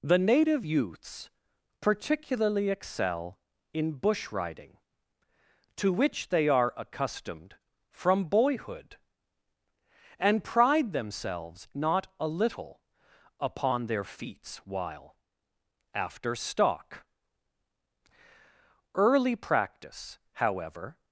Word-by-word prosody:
The 180 - +6
native 270 +9 +4
youths 140 - -3 0.5
particularly 215 -3 +1
excel 90 - -4 0.4
in 160 0 -1
bush 205 - -1
riding, 85 -5 -7 1.0
to 195 -2 +2
which 270 +11 +1
they 160 -4 +3
are 125 -4 +4
accustomed 80 +3 -7 0.3
from 190 +2 +2
boyhood, 265 - 0 1.2
and 205 +1 +4
pride 240 - +4
themselves 90 - -6
not 160 +7 0
a 155 - -1
little 210 +9 -3 0.6
upon 125 -3 -1
their 110 -3 -2
feats - - -12
while" - - -8 0.8
after - - -3
stock." - - 0 1.9
Early 250 +5 +5
practice, - - -3 0.2
however - - -3
185 Hz, 85 wpm, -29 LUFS, -, 1.9 s, The